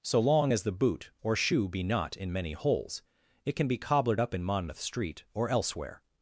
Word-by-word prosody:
So -, -, +3 dB
long 145 Hz, +2 st, +5 dB
as 115 Hz, -, +2 dB
the 105 Hz, -, 0 dB
boot 90 Hz, -, 0 dB
or 110 Hz, 0 st, +1 dB
shoe 100 Hz, 0 st, +3 dB
be 90 Hz, 0 st, -4 dB
not 115 Hz, +5 st, -1 dB
in 95 Hz, -2 st, -6 dB
many 85 Hz, -4 st, -3 dB
holes, -, -, -1 dB, 0.4 s
it 145 Hz, -, -2 dB
can 155 Hz, -4 st, +1 dB
be 125 Hz, -2 st, +1 dB
cobblered 120 Hz, -4 st, +2 dB
up 120 Hz, -2 st, 0 dB
in 90 Hz, -1 st, -3 dB
Monmouth 90 Hz, -6 st, -3 dB
street -, -, -4 dB
or -, -, -1 dB
elsewhere. -, -, -2 dB
110 Hz, 215 wpm, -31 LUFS, 95-125 Hz, 0.4 s, long